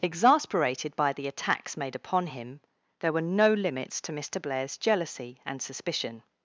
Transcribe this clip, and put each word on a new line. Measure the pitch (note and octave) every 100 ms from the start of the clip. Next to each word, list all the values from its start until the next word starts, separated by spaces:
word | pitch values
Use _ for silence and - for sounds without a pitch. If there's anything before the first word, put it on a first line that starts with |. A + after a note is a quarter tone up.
Exasperated | F3+ E3 A#3 D4+ - F#3+ C3+ C3 D3+
by | - C#3+
the | C#3 C#3
attacks | - - D3+ - -
made | C3+
upon | B2+ - F#3 F3
him, | B2+ A#2+ C#3+ _ _ _ _
there | E3
were | D#3+
no | E3 G3 G#3+
limits | G#3+ F#3 C3 - -
to | -
Mister | D3+ - F#3
Blair's | D3+ C3 C3+ -
jealousy | A3 G3+ E3 - B2 B2+ -
and | C3+
suspicion. | - C3 - - A#2+ A2+ _ _